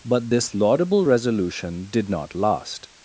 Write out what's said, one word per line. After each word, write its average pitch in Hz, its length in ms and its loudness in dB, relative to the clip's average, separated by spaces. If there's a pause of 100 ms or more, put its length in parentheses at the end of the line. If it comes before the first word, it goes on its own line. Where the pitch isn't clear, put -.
But 117 280 0
this 120 260 0
laudable 170 500 2
resolution 98 880 0
did 104 200 0
not 78 240 -4
last. 95 560 -4 (140)